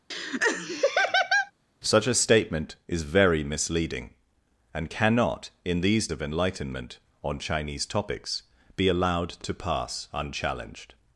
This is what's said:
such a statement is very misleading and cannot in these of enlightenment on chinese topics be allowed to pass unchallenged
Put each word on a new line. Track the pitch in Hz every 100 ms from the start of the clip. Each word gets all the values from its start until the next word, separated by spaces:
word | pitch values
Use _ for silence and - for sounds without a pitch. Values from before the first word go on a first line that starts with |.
| _ - - 269 - - - 302 554 1077 784 762 740 784 784 _ _ _
such | - 107 117
a |
statement | 117 - 113 - 80 78 - -
is | 85
very | 73 90 95 80
misleading | 71 76 - 82 78 65 - _ _ _ _ _ _
and | 78 80
cannot | - 110 117 98 - - _
in | 92 87
these | 95 107 -
of | 73
enlightenment | 71 78 92 - 69 64 60 - _ _
on | 71 71
chinese | - 78 73 71
topics | - 104 - 58 - - _ _ _ -
be | 95
allowed | 87 90 87 87 -
to | -
pass | - 92 69 62 - -
unchallenged | 73 73 - 76 65 53 - - _ _